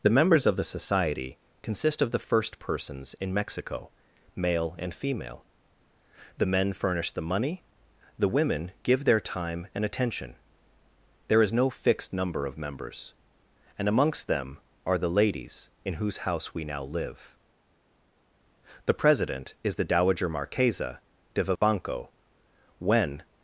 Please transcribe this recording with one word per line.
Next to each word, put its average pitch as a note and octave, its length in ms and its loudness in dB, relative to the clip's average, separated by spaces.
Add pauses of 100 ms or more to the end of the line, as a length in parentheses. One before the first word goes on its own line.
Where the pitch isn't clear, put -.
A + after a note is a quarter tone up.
The G#2 60 4
members D3+ 380 4
of F#2+ 100 2
the G2 60 -2
society D#2 720 -2 (240)
consist D3+ 400 0
of A#2+ 100 0
the - 140 -4
first - 320 0
persons C#2+ 640 -6
in F#2+ 140 -2
Mexico, - 560 -4 (440)
male E2+ 440 0
and F2+ 160 -6
female. E2 500 -6 (920)
The G2+ 80 2
men F#2+ 260 2
furnish F2+ 400 0
the F2+ 100 -4
money; G#2 440 -2 (520)
the G#2 120 4
women F#2+ 420 0 (120)
give C3 200 2
their A#2+ 160 4
time E2+ 560 -4
and G#2 80 -2
attention. G#2+ 520 -4 (920)
There A2 140 6
is G2+ 100 4
no B2 180 2
fixed - 440 0
number F2 320 -2
of C#2 120 -6
members, C#2 560 -8 (640)
and G2+ 120 0
amongst C3 380 2
them C#2 320 -4 (260)
are F#2 120 2
the E2+ 140 0
ladies F2 580 0 (140)
in F#2 120 -4
whose G#2 240 -4
house F2 340 -4
we D#2+ 100 -4
now D2 200 -6
live. C#2+ 540 -8 (1500)
The - 80 2
President E2 640 0 (100)
is G2+ 100 0
the F#2 100 0
Dowager F2+ 440 2
Marquesa D2+ 720 -2 (320)
de G2+ 100 0
Vivanco. F#2 680 0 (680)
When F2 460 0 (200)